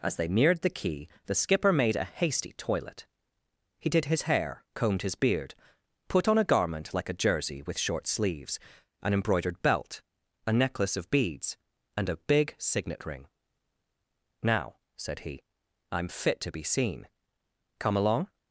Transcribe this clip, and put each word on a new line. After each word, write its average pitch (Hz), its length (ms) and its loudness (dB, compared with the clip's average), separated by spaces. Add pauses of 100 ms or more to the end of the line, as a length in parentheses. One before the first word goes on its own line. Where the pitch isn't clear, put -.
As 85 120 -2
they 82 120 -2
neared 135 340 4
the 180 100 0
quay 80 360 -6 (200)
the 98 80 -2
skipper 196 360 2
made 123 240 4
a - 120 -2
hasty - 460 -4
toilet. - 520 -4 (760)
He - 100 -2
did 160 160 2
his 160 180 -2
hair, 90 400 -2 (100)
combed 101 280 2
his 95 140 -4
beard, 87 380 0 (540)
put 185 200 4
on 220 100 6
a 220 60 4
garment 85 520 2
like 92 160 -2
a 90 100 -6
jersey 76 420 0
with - 160 -6
short - 300 -2
sleeves, 82 500 -4 (440)
an 101 120 0
embroidered 90 480 2
belt, 98 400 0 (460)
a 110 40 2
necklace 117 440 2
of 90 140 -6
beads, 92 480 0 (380)
and 98 120 0
a 85 100 -2
big 147 400 2
signet - 480 -4
ring. 69 220 -10 (1120)
"Now," 107 340 0 (200)
said - 240 -8
he, 71 240 -10 (480)
"I'm 87 160 -2
fit - 340 -2
to 85 100 -6
be 78 100 -8
seen. 85 460 -4 (720)
Come 101 180 0
along?" 110 320 2 (220)